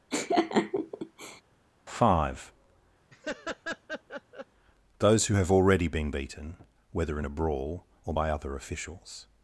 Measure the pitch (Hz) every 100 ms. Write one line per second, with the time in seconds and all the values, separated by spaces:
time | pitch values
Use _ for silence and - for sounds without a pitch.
0 | _ - - 698 330 - - - - -
1 | - _ - - _ _ _ _ - -
2 | 120 87 71 67 - _ _ _ _ _
3 | _ _ - - - - 330 - _ 302
4 | _ 277 _ - - _ _ _ _ _
5 | 104 110 - 101 90 95 95 95 85 80
6 | 73 71 69 - 76 87 - _ _ 90
7 | 78 76 73 73 80 69 69 87 _ _
8 | - 80 78 73 71 69 - 76 - 82
9 | - - - _